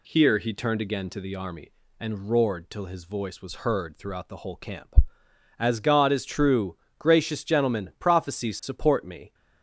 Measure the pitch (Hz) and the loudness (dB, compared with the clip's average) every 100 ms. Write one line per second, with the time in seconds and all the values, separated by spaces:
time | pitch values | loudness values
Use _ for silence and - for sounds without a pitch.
0 | - 160 147 104 110 104 120 110 101 101 | 0 4 6 4 -2 -4 -2 -2 -2 -4
1 | 95 104 95 95 92 82 - _ _ _ | -4 -8 -8 -8 -8 -10 -16 _ _ _
2 | 110 104 98 117 113 90 85 107 92 92 | -8 -6 0 2 2 0 -8 -10 -8 -10
3 | 85 101 95 - 90 - 123 104 82 78 | -8 -6 -6 -8 -14 -6 -2 -2 -4 -10
4 | 98 92 - 95 95 87 - 92 - - | -10 -10 -10 -10 -10 -10 -10 -12 4 6
5 | - _ _ _ _ - 117 117 147 147 | 6 _ _ _ _ -2 -2 0 2 4
6 | 139 139 - - 143 127 95 - _ _ | 4 0 -2 0 2 4 0 -8 _ _
7 | 156 165 151 147 - 156 135 113 92 _ | 4 4 4 -8 0 0 2 -2 -4 _
8 | 175 170 - - 117 98 - 123 156 139 | 2 2 0 -6 -6 -6 -10 0 2 2
9 | - 80 - _ _ _ | -2 -14 -16 _ _ _